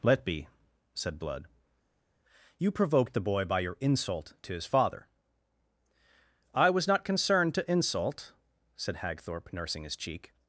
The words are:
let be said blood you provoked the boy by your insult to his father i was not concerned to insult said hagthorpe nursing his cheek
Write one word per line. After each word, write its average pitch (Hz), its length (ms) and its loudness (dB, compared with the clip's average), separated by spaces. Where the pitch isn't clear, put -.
let 127 220 4
be 80 220 -4
said 78 240 -6
blood 76 260 -6
you 196 120 0
provoked 151 440 4
the 101 140 0
boy 98 160 2
by 92 160 0
your 90 200 -6
insult 127 600 0
to 98 100 -10
his 85 140 -8
father - 420 0
i 156 160 6
was 185 180 2
not 196 180 0
concerned 185 500 2
to 180 160 -2
insult 139 600 -2
said 87 200 -6
hagthorpe 85 580 -8
nursing 85 300 -8
his 76 120 -10
cheek - 380 -12